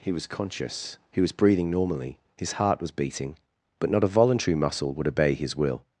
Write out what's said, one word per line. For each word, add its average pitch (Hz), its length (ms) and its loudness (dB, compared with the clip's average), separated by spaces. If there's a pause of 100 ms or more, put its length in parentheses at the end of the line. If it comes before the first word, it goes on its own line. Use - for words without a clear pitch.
He 98 100 -4
was 82 140 -4
conscious, - 720 -8 (140)
he 92 100 0
was 87 100 2
breathing 92 380 4
normally, 85 480 -2 (180)
his - 180 -8
heart 101 280 0
was 82 80 -6
beating; 71 480 -6 (420)
but 80 120 0
not 101 120 4
a 101 40 2
voluntary 113 480 4
muscle 73 400 -2
would 73 120 -2
obey 71 280 2
his 65 200 -6
will. 69 280 -2 (160)